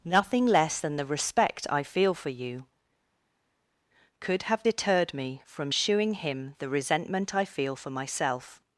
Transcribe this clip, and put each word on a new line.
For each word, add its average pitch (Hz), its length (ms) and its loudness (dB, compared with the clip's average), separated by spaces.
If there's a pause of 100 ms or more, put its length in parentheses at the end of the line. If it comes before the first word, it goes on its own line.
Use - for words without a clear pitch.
Nothing 202 440 4
less 160 340 4
than 147 180 -2
the 143 80 -2
respect - 640 0
I 143 140 0
feel 185 320 2
for - 140 -6
you, 123 380 -8 (1500)
could 190 240 -2
have 220 200 0
deterred 190 520 2
me 135 320 -6
from 143 260 -6
shewing 208 460 2
him 139 440 -6
the 139 100 -6
resentment 165 680 -2
I 196 100 2
feel 135 300 -4
for 139 160 -12
myself. 131 720 -4 (160)